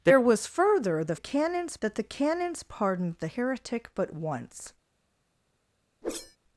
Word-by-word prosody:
There 270 -1 +10
was 235 -2 +5
further 330 - +3
the 170 +1 -2
canons 325 - -1
that 215 -1 -1
the 225 - -2
canons 320 - -1
pardoned 180 -5 -2
the 160 - -4
heretic 245 +3 -3
but 185 - -2
once. 155 -5 -7
235 Hz, 120 wpm, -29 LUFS, 180-300 Hz, -, There